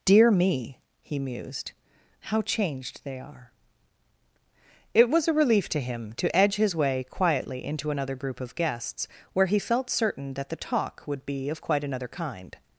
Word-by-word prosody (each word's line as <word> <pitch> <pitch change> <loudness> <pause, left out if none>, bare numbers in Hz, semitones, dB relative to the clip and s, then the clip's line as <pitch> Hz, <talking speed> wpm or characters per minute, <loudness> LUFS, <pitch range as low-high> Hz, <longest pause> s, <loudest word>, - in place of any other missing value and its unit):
"Dear 220 +5 +9
me!" 175 - +1 0.2
he 145 - -4
mused, 130 -3 -6 0.5
"how 220 +1 0
changed 155 - -2
they 135 -2 -7
are." 125 -3 -15 1.4
It 235 +2 +8
was 330 0 +3
a 325 - +4
relief 240 - +4
to 150 - 0
him 120 -4 -6
to 170 +9 -1
edge 200 +2 +6
his 210 -4 +2
way 135 -4 +1
quietly 150 -7 0
into 150 0 -3
another 135 -2 -3
group 130 0 -6
of 125 0 -8
guests 155 -9 -2 0.3
where 190 +1 +5
he 205 +3 +2
felt 245 +5 -1
certain 140 - 0
that 140 0 -6
the 165 - -3
talk - - -3
would 145 -2 -5
be 140 0 -4
of 160 +1 -5
quite 145 0 0
another 130 -3 -4
kind. 115 - -8
145 Hz, 175 wpm, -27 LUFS, 130-195 Hz, 1.4 s, Dear